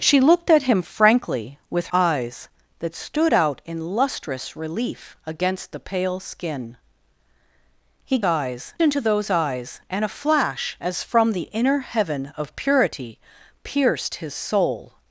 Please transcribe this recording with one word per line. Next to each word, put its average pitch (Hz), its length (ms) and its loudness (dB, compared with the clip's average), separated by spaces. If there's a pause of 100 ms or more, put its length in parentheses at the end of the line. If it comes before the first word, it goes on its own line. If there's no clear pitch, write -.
She - 180 4
looked 302 300 6
at 302 140 6
him 240 180 4
frankly 165 760 -2 (100)
with 175 220 -2
eyes 156 560 0 (300)
that 165 160 -6
stood 311 400 0
out 160 320 2
in 165 300 -6
lustrous 220 600 -4
relief 160 600 -6 (100)
against 180 460 -4
the 156 80 -10
pale 185 400 -4
skin. 131 560 -8 (1300)
He 262 180 0
eyes 139 580 -2
into 285 200 4
those 208 280 2
eyes, 139 520 -2 (100)
and 202 140 -2
a 202 40 -4
flash 254 720 -2
as 175 240 -4
from 226 300 4
the 185 200 -2
inner 262 260 2
heaven 165 580 -2
of 151 180 -6
purity 180 640 0 (440)
pierced 254 520 0
his 151 200 -8
soul. 151 600 -2 (140)